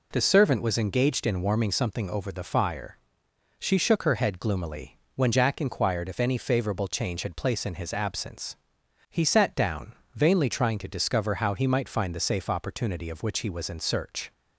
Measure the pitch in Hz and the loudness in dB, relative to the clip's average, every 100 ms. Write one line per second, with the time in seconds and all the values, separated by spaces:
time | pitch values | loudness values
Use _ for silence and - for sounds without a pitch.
0 | _ 135 - 196 196 117 113 120 107 123 | _ -2 4 6 6 4 2 0 0 2
1 | 139 143 117 92 92 107 110 - 120 120 | 2 2 -2 0 2 2 2 0 -2 -2
2 | 95 104 98 92 87 127 95 76 57 - | -4 -4 -4 -8 -2 0 0 -2 -10 -16
3 | _ _ _ _ _ _ - 190 - 220 | _ _ _ _ _ _ 0 0 4 2
4 | 160 123 117 92 110 95 82 76 65 _ | 4 2 0 0 0 0 -2 -6 -10 _
5 | _ - 127 123 127 - 135 - 104 87 | _ 0 2 4 2 0 -6 0 0 0
6 | 87 92 123 127 - 120 107 98 98 - | -4 -2 0 0 0 0 2 -2 -4 -2
7 | 110 87 - - 131 113 104 87 87 104 | -4 -2 -6 -4 -2 -2 -4 -6 -4 -2
8 | 104 - - - - - _ _ _ _ | -4 -4 -10 -10 -12 -12 _ _ _ _
9 | _ - 160 220 202 - 98 76 - - | _ 0 4 4 4 2 0 -2 -10 -18
10 | _ 110 151 190 135 - 120 107 - - | _ 2 4 4 2 2 0 0 -4 -4
11 | - 117 104 95 107 95 131 131 127 - | 0 0 0 0 0 0 2 0 0 -2
12 | 92 85 - 104 - 110 98 - 117 87 | -2 -2 0 -2 0 -4 -4 -4 -2 -2
13 | 82 80 110 - 107 87 82 85 - 98 | -6 -4 -4 -2 -4 -4 -6 -4 -2 -2
14 | 78 - - _ _ | -4 -10 -12 _ _